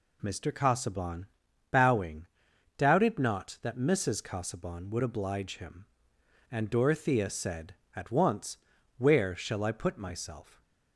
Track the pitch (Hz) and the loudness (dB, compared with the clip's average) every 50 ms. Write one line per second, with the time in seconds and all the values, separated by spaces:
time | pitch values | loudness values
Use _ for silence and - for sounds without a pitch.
0 | _ _ _ _ - 104 98 - - 147 - - 143 135 120 123 - 113 95 98 | _ _ _ _ -8 -6 -6 -4 -4 -6 -2 2 2 2 2 2 -2 -4 -4 -4
1 | 90 87 85 85 95 _ _ _ _ _ _ _ _ _ - 135 127 127 123 107 | -4 -4 -6 -8 -10 _ _ _ _ _ _ _ _ _ 4 6 6 6 6 4
2 | 92 80 78 78 82 _ _ _ _ _ _ _ _ _ _ - 143 139 156 190 | 0 -4 -8 -12 -16 _ _ _ _ _ _ _ _ _ _ 2 6 6 8 8
3 | 220 233 - - 135 117 104 95 90 - - _ - 120 123 127 123 151 190 185 | 6 4 2 2 2 2 2 0 -4 -10 -16 _ -8 -6 -4 -2 0 0 2 2
4 | - 139 107 - - - - 92 87 - - 87 85 87 87 87 90 101 107 120 | 0 -2 -2 -4 -6 -8 -8 -6 -6 -8 -10 -8 -8 -8 -8 -8 -8 -4 -2 -2
5 | 131 120 107 110 98 95 98 101 98 92 - - 87 80 85 87 98 _ _ _ | -2 -2 -2 -4 -4 -2 -4 -4 -6 -8 -10 -12 -14 -14 -14 -18 -20 _ _ _
6 | _ _ _ _ _ _ _ _ _ _ 123 113 110 98 120 117 127 143 156 151 | _ _ _ _ _ _ _ _ _ _ -4 -4 -4 0 2 2 4 2 2 0
7 | - 165 139 110 98 98 - - - 101 82 82 80 - - _ _ _ _ 101 | 0 0 2 2 0 0 -4 -4 -6 -6 -6 -6 -10 -14 -18 _ _ _ _ -12
8 | 90 - 117 143 185 160 104 101 - - - _ _ _ _ _ _ _ _ - | -8 -2 0 2 2 2 2 -2 -8 -12 -14 _ _ _ _ _ _ _ _ 2
9 | 120 143 156 131 98 92 90 - - - 110 101 104 110 110 - - 185 185 - | 4 6 6 6 4 0 -4 -6 -4 -4 -2 0 0 -2 -2 -2 -4 -4 -4 -4
10 | 98 90 90 - - - 80 73 - - - _ _ _ _ _ _ _ _ | -10 -10 -10 -10 -12 -12 -14 -16 -18 -20 -20 _ _ _ _ _ _ _ _